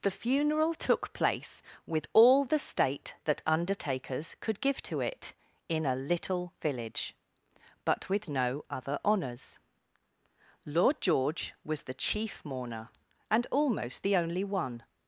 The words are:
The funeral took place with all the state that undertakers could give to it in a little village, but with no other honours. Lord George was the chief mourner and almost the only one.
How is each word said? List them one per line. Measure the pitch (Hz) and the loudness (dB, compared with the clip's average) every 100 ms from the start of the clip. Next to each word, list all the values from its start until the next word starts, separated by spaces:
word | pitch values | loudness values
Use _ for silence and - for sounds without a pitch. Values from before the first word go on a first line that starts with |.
The | 196 | -2
funeral | - 233 277 294 302 320 | -2 0 2 2 2 0
took | 330 - - - | 0 0 0 0
place | - 143 107 - - - - | 0 0 0 -8 -14 -18 -20
with | - 160 - | -2 -2 4
all | 214 240 269 | 8 8 8
the | 262 311 | 4 -2
state | - - 139 143 - - | -2 0 0 0 -8 -6
that | - 147 | -2 -2
undertakers | - 160 170 151 151 131 - 135 165 - | 2 0 0 -2 -2 -4 -2 -4 -4 -6
could | - 208 | -4 -2
give | 269 269 | -2 -2
to | - 151 | -4 -2
it | 123 - - - _ _ - | -2 -4 -10 -10 _ _ -4
in | 160 | -2
a | 151 | 0
little | 131 139 175 - 180 180 _ | -2 0 -2 0 -2 -2 _
village, | 151 127 113 - - _ _ _ _ _ - _ | -4 -2 -6 -6 -8 _ _ _ _ _ -20 _
but | - - - | 0 0 0
with | 202 - | -2 0
no | 139 127 139 - | 0 0 -2 -6
other | 135 135 143 | -6 -4 -2
honours. | - 214 135 120 - - _ _ _ _ _ _ _ _ - _ | 2 2 0 -6 -8 -10 _ _ _ _ _ _ _ _ -20 _
Lord | - 151 214 302 | -2 2 2 2
George | - 147 131 160 - - | 2 2 2 -2 -10 -10
was | - 151 | -6 -4
the | - | -4
chief | 127 - 208 220 - | -4 -2 -2 -4 -8
mourner | 147 131 123 113 113 _ _ _ _ | -6 -6 -6 -8 -10 _ _ _ _
and | 226 240 | 0 2
almost | 277 302 165 117 - | 0 2 0 -2 -4
the | 202 | 0
only | 196 170 175 | 0 0 -2
one. | 196 196 135 117 - _ | -2 -2 -4 -6 -14 _